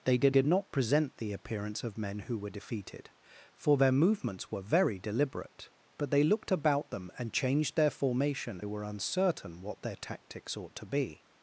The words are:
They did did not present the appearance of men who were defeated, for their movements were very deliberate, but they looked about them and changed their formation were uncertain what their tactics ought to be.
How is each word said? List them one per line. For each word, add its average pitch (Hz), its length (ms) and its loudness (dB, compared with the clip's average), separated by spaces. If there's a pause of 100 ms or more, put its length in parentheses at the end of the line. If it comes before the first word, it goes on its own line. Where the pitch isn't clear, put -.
They 127 140 4
did 135 160 4
did 135 160 6
not 180 260 2
present 135 460 2
the 107 160 -4
appearance 104 500 -6
of 107 140 -6
men 101 240 -4
who 117 160 -4
were 101 140 -6
defeated, - 600 -8 (420)
for 147 240 2
their 131 140 6
movements 135 600 2
were 101 100 -4
very 113 380 0
deliberate, 107 720 -4 (260)
but 139 140 -2
they 143 120 4
looked 185 280 2
about 147 400 2
them 92 260 -6
and 117 160 -4
changed 139 440 0
their 151 140 4
formation 127 720 -2
were 104 180 -4
uncertain 104 800 -2
what 95 220 -8
their 104 140 -4
tactics - 600 -10
ought 87 200 -10
to 101 100 -10
be. 117 380 -4 (180)